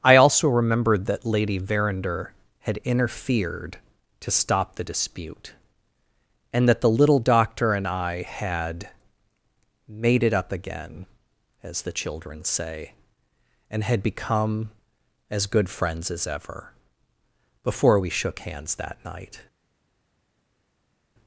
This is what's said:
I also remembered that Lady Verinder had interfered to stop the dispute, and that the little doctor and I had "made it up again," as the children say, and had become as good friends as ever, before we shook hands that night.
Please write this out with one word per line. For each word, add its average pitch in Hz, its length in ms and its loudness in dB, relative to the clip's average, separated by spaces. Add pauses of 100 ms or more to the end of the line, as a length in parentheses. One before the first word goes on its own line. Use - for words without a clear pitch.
I 131 120 10
also 139 340 6
remembered 117 560 2
that 104 220 -4
Lady 107 320 0
Verinder 95 720 -2 (280)
had 104 160 -4
interfered 113 1000 -2 (440)
to - 100 -6
stop - 440 0
the - 80 -6
dispute, - 720 -8 (960)
and 123 160 4
that 117 140 4
the 117 80 6
little 139 300 6
doctor 117 560 2
and 98 120 -4
I 90 360 -4
had 85 680 -6 (960)
"made 117 360 2
it 110 100 2
up 95 180 -2
again," 82 540 -10 (560)
as 85 220 -10
the 87 80 -4
children 78 520 -8
say, 80 500 -6 (760)
and 110 140 -4
had 107 180 0
become 110 720 -2 (580)
as 104 160 -2
good 104 240 2
friends 82 400 -4
as 85 160 -6
ever, - 480 -10 (880)
before 104 360 4
we 92 100 -2
shook - 300 -4
hands 78 360 -8
that - 300 -10
night. 85 360 -14 (1900)